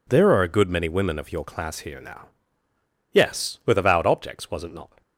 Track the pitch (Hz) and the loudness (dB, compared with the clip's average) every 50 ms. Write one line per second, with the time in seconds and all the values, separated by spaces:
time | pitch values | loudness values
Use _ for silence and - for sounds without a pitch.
0 | _ _ 123 156 196 208 147 101 92 87 - 104 101 90 87 85 85 80 80 95 | _ _ 2 4 4 4 4 2 2 2 2 2 2 2 0 -2 -2 -2 -2 -2
1 | 98 92 76 76 71 - - 80 71 - - - 82 80 - - - 82 71 65 | -2 -2 -4 -6 -8 -8 -8 -8 -8 -8 -10 -8 -8 -8 -10 -12 -14 -14 -14 -14
2 | 64 64 - - - _ _ _ _ _ _ _ _ _ _ _ _ _ _ _ | -16 -16 -18 -18 -20 _ _ _ _ _ _ _ _ _ _ _ _ _ _ _
3 | _ _ _ 202 151 - - - - - - _ _ - 110 95 90 98 90 85 | _ _ _ 4 4 4 0 -8 -8 -8 -10 _ _ 0 2 4 4 4 4 4
4 | 82 107 156 - - 64 - - - _ - 78 82 87 82 80 71 _ _ _ | 4 2 0 0 -4 -16 -14 -16 -12 _ -10 -10 -10 -12 -14 -16 -18 _ _ _
5 | _ _ _ | _ _ _